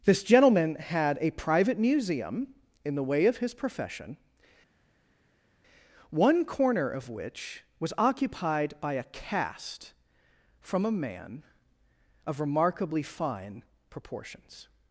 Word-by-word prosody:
This 195 0 +5
gentleman 210 - +7
had 155 -2 -1
a 160 - +2
private 185 +13 +2
museum 240 - 0 0.4
in 145 -1 -4
the 140 - -2
way 140 +3 +3
of 235 - +3
his 245 0 -4
profession, 245 +2 -8 1.9
one 330 +3 +5
corner 265 -4 +1
of 130 -2 -8
which 110 - -10 0.2
was 165 - -3
occupied 180 - 0
by 145 -2 -4
a 130 -3 -4
cast - - -7 0.7
from 185 - -2
a 225 - 0
man 125 - -7 0.8
of 155 -1 -6
remarkably 160 +2 0
fine 120 - -7 0.3
proportions. - - -14
160 Hz, 115 wpm, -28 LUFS, 145-235 Hz, 1.9 s, gentleman